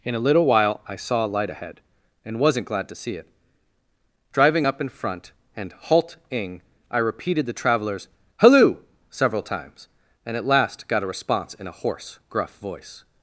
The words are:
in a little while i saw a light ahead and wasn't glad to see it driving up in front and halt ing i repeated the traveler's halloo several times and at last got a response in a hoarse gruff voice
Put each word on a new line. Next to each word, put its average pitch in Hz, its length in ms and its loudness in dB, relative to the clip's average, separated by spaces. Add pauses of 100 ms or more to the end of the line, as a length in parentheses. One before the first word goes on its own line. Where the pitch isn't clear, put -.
in 120 120 -6
a 113 40 -4
little 151 260 4
while 107 420 4
i 98 80 -10
saw 113 300 -2
a - 20 -6
light 101 220 -4
ahead 82 320 -14 (440)
and 113 140 -8
wasn't 123 280 0
glad 98 220 -6
to - 60 -14
see 110 200 -8
it 80 120 -14 (1040)
driving 151 360 2
up 135 160 -2
in 139 80 -4
front 92 440 -8 (240)
and 98 160 -8
halt - 440 0 (140)
ing 92 300 -8 (300)
i 120 80 0
repeated 131 480 -2
the 117 60 -6
traveler's 107 540 -2 (300)
halloo 233 400 8 (340)
several 107 320 -2
times - 460 -10 (360)
and 117 120 -6
at 110 80 -6
last 131 420 0
got 107 160 -2
a 95 40 -6
response 95 460 -4
in 98 140 -14
a 85 60 -12
hoarse - 460 -8 (100)
gruff 101 300 -6
voice - 440 -14 (200)